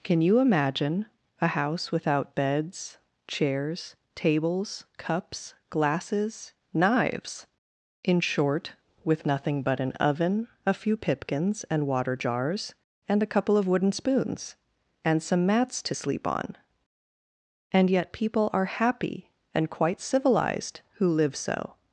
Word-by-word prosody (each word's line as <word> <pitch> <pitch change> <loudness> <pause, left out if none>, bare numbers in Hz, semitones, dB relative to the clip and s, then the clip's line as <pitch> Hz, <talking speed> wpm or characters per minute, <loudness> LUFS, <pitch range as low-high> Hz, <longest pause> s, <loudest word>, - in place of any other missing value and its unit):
Can 175 -7 +3
you 195 +9 +6
imagine 155 - +2 0.3
a 170 - +3
house 165 +1 -1
without 155 -5 0
beds, 145 +5 -2 0.3
chairs, 145 +3 -2 0.2
tables, 165 +5 0
cups, - - -5 0.2
glasses, 185 +8 -1 0.2
knives, - - +1 0.6
in 180 -2 +4
short, 155 -1 0 0.3
with 160 0 0
nothing 140 0 0
but 135 0 0
an 130 -1 -1
oven, 170 +10 +1 0.2
a 195 - +4
few 215 +2 -1
pipkins 170 - -2
and 155 -2 0
water 130 -1 0
jars, 130 - -2 0.3
and 205 0 +3
a 215 - -1
couple 205 0 +3
of 205 -2 +2
wooden 185 +2 +3
spoons, 260 +6 -1 0.5
and 160 0 +3
some 180 +2 +1
mats 240 +6 +2
to - - -2
sleep - - -4
on? - - -3 1.2
And 190 -1 +6
yet 180 -2 +1
people 220 -1 +1
are 190 0 0
happy 230 -5 -1 0.2
and 160 0 +1
quite 165 +4 0
civilized 265 -1 +1
who 190 -4 +2
live 155 -4 +2
so. - - -4
170 Hz, 130 wpm, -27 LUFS, 145-205 Hz, 1.2 s, you